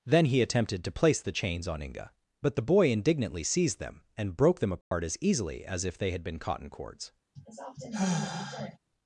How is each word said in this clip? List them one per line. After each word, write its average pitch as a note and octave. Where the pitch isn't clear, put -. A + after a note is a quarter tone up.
Then D#3+
he B2+
attempted G#2+
to -
place D#3
the G2+
chains F2
on D#2
Inga, C2
but C#3+
the B2
boy E3
indignantly G#2+
seized E3+
them C2
and G2+
broke E3
them G2+
apart E2+
as D#2+
easily G#2+
as F2+
if F2+
they F#2+
had F2
been E2
cotton C#2+
cords. -